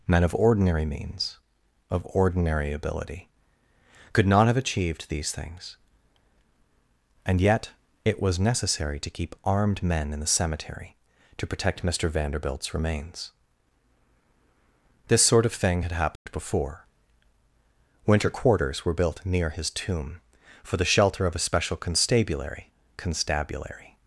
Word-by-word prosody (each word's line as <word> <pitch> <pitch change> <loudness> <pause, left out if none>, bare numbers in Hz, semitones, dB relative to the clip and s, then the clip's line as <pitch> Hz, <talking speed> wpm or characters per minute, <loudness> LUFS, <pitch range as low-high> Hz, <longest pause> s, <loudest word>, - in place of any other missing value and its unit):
Men 85 -1 +5
of 85 - +1
ordinary 95 -9 +4
means, 75 -2 -5 0.5
of 90 0 -3
ordinary 85 -6 0
ability, 85 +3 -8 0.8
could - - +4
not 100 +3 +7
have 120 - +3
achieved 95 - -2
these 75 -2 -3
things. 85 +4 -10 1.5
And 95 -1 +2
yet 105 +4 +3 0.3
it 110 -2 0
was 95 -2 +1
necessary 95 -10 0
to - - -6
keep - - -9
armed 100 0 +1
men 80 -4 -2
in 75 - -8
the 75 - -8
cemetery 80 -1 -1 0.4
to - - -5
protect - - -3
Mister 85 0 0
Vanderbilt's 75 -2 -4
remains. 80 +1 -5 1.8
This 115 0 +7
sort 115 0 +8
of 115 - -1
thing 90 -3 0
had 90 0 -5
happened 80 -3 -4
before. - - -5 1.2
Winter 105 0 +5
quarters 65 - +1
were 85 - 0
built 85 -2 -1
near 90 -4 -1
his 80 0 -4
tomb, 85 -2 -6 0.4
for - - -4
the - - 0
shelter 95 -1 +4
of 85 - -2
a 85 - -5
special 75 - 0
constabulary 85 - +1 0.3
constabulary. 75 -3 -4
85 Hz, 130 wpm, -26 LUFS, 80-95 Hz, 1.8 s, sort